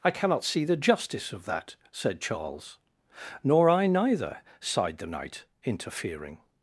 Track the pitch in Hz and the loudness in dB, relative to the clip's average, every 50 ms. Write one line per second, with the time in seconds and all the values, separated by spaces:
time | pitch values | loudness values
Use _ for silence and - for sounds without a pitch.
0 | - 185 175 - - 190 165 - - - - 165 151 160 175 151 139 233 233 - | 2 0 0 2 2 2 2 2 0 -2 0 0 2 2 0 2 4 4 4 2
1 | - - - 110 - - - 95 - - 80 80 - - - _ _ _ - - | 0 -8 -8 -8 -8 -10 -12 -10 -6 -6 -6 -6 -6 -10 -20 _ _ _ -14 -4
2 | - 110 92 80 - - 107 82 78 73 69 - - - - _ _ _ _ _ | -2 -2 -2 -2 -4 -6 -4 -4 -4 -8 -8 -10 -14 -18 -20 _ _ _ _ _
3 | _ _ _ - - - - - - 135 151 160 170 165 170 185 196 190 180 185 | _ _ _ -18 -16 -16 -16 -4 2 4 6 6 8 6 6 6 4 4 4 4
4 | 214 269 247 160 101 71 67 - _ - - _ - - - - 95 85 80 - | 4 2 2 0 0 -6 -8 -12 _ -20 -20 _ -8 -2 0 0 0 0 -2 -6
5 | - 82 82 71 71 78 - - - _ _ _ - 131 104 90 - - - - | -10 -8 -8 -8 -8 -10 -12 -16 -20 _ _ _ -4 -4 -4 -4 -6 -10 -10 -8
6 | - 98 80 73 76 73 73 - _ _ _ _ | -8 -8 -8 -8 -10 -12 -14 -18 _ _ _ _